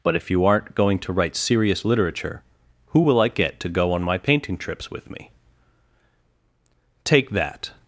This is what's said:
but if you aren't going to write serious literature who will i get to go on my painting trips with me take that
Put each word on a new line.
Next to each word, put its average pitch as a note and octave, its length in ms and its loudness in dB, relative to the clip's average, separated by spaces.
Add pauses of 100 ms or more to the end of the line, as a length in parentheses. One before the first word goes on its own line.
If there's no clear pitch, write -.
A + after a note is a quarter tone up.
but E2 120 0
if - 160 -4
you F2+ 140 2
aren't G2+ 300 2
going G2+ 240 2
to - 140 -8
write F2 220 -2
serious A2 500 0
literature G#2+ 560 -2 (460)
who D#3 140 2
will D3 200 4
i A2 80 4
get F2 320 -2
to F2 100 -8
go F2+ 240 0
on F2 100 -2
my F2+ 140 0
painting C#3+ 400 -2
trips - 320 -10
with - 220 -14
me - 220 -18 (1700)
take C#3 280 2
that E2+ 420 -6 (140)